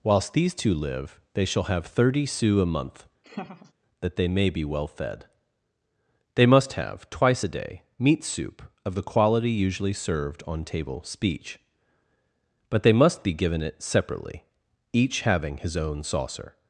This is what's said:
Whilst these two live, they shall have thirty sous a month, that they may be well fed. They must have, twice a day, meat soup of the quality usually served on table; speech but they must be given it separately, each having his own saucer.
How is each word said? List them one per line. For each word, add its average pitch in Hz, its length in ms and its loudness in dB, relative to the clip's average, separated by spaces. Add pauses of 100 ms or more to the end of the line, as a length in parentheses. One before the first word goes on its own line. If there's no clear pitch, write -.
Whilst 101 300 2
these 170 200 2
two 104 200 0
live, 73 460 -4 (140)
they 101 120 0
shall 92 180 -2
have 87 220 -2
thirty 131 400 2
sous 104 360 2
a 90 40 4
month, 76 400 -6 (960)
that 90 160 -4
they 90 120 0
may 95 220 2
be 80 140 -4
well 73 240 -4
fed. - 380 -10 (1080)
They 123 100 8
must 131 280 6
have, - 360 -10
twice 127 340 0
a 98 60 -4
day, - 340 -10 (160)
meat 147 240 2
soup - 400 -8 (220)
of 95 100 -4
the 95 80 -4
quality 113 480 2
usually 98 420 0
served 73 540 -6
on 80 180 -6
table; 69 380 -8
speech - 560 -6 (1120)
but 110 140 0
they 113 80 8
must 143 300 4
be 92 100 0
given 82 280 0
it - 220 -8
separately, - 640 -4 (480)
each 127 300 2
having 78 360 0
his 82 180 -6
own 76 260 -4
saucer. - 520 -6 (140)